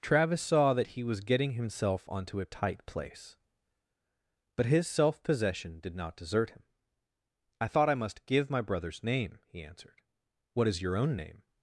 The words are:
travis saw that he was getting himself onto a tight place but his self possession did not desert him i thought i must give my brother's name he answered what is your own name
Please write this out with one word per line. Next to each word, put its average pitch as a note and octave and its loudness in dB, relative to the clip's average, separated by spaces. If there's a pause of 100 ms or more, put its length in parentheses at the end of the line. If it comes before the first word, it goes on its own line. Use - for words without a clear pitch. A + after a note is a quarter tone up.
travis E3 2
saw C#3+ 4
that B2 2
he - -8
was A2+ -2
getting B2+ 2
himself A2 -2
onto F#2+ -6
a F#2+ -4
tight - -4
place - -10 (1160)
but B2 2
his D#3+ 4
self D#3 2
possession F#2+ -2
did E2+ -10
not E2+ -6
desert G#2 0
him - -20 (960)
i A2+ -2
thought D3+ 2
i C#3+ 2
must A2 -6
give C#3 0
my C3 0
brother's - -4
name A2+ -2
he F2 -14
answered - -18 (540)
what A#2 2
is F2+ 0
your F2+ 0
own C3 0
name E2 -10 (200)